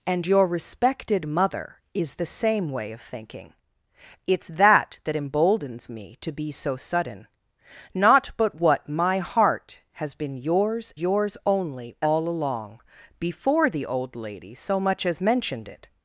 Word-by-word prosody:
"And 180 -1 -1
your 195 0 +5
respected 195 - 0
mother 180 +6 -2
is 170 -7 -1
the 175 - -4
same 215 -1 +2
way 125 -6 -6
of 115 +1 -13
thinking. 110 -3 -13 0.7
It's 185 -1 +1
that 200 +6 +5
that 155 - -3
emboldens 150 - 0
me 110 0 -13
to 160 - -2
be 150 0 -7
so 140 -1 0
sudden. 175 +6 -2 0.7
Not 225 +8 +6
but 220 -6 +1
what 165 +1 +2
my 175 +6 0
heart 210 +3 +1
has 150 -3 -7
been 140 -3 -7
yours 205 - -1
yours 195 +4 0
only 150 - -2
all 155 +2 +1
along, 125 -9 -5 0.4
before 275 - +1
the 150 - -5
old 130 0 -5
lady 105 -2 -11
so 195 +8 +1
much 190 -1 0
as 175 0 -1
mentioned 190 - 0
it." - - -19
170 Hz, 150 wpm, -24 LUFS, 135-195 Hz, 0.7 s, Not